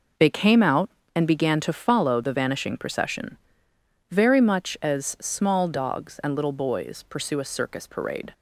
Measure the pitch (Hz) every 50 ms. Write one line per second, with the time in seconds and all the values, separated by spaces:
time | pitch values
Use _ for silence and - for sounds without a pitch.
0 | _ _ _ _ 160 151 - - - 208 226 233 214 165 135 151 190 - _ _
1 | _ _ _ 165 165 156 160 147 160 156 156 156 - - 160 - - - 240 233
2 | 170 131 123 120 120 135 123 135 131 131 135 - - - - - - - - -
3 | - - - - - - - _ _ _ _ _ _ _ _ _ _ _ _ _
4 | _ _ 175 190 220 247 269 269 247 214 196 185 - - - - - 151 143 139
5 | 139 - - _ - - - - 202 196 190 185 180 170 143 139 131 127 - -
6 | - - - - - 143 139 151 147 147 139 135 135 131 117 92 73 58 - -
7 | - _ - 147 - - 151 143 135 - - - 123 - - 170 - - - -
8 | - - 69 - - - - _